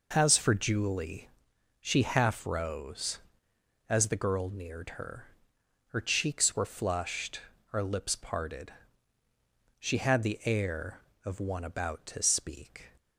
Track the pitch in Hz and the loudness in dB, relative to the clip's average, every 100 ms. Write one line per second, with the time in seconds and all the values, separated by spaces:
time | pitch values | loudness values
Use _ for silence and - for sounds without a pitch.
0 | _ 156 151 - - 104 - 104 104 95 | _ 4 6 6 6 4 4 2 0 -2
1 | 82 87 - _ _ _ _ _ - 143 | -4 -8 -14 _ _ _ _ _ 2 2
2 | 117 135 117 - - 82 80 73 69 - | 4 4 2 0 -4 -2 -2 -6 -10 -6
3 | - - - _ _ _ _ _ _ 110 | -6 -6 -14 _ _ _ _ _ _ 2
4 | 107 95 101 95 92 98 85 82 90 - | 2 0 0 0 -2 -6 -10 -10 -10 -10
5 | - - - - _ _ _ _ _ 117 | -10 -12 -16 -20 _ _ _ _ _ -4
6 | - - 151 - - - 101 - 101 87 | 0 0 0 2 2 4 -2 0 0 0
7 | 87 - - - - _ _ 110 95 98 | -2 -6 -6 -10 -14 _ _ -4 0 -2
8 | - - - 92 80 69 - - - _ | -2 -4 -2 -4 -4 -8 -12 -18 -20 _
9 | _ _ _ _ _ _ _ _ - 120 | _ _ _ _ _ _ _ _ -2 0
10 | 131 131 107 104 - 107 98 80 95 - | 4 4 2 -2 0 2 0 -2 -6 -12
11 | _ _ 104 90 98 92 85 90 85 78 | _ _ -8 -4 -4 -4 -4 -4 -4 -6
12 | - - - - - - - - - _ | -10 -2 2 2 -2 -12 -16 -20 -20 _
13 | _ | _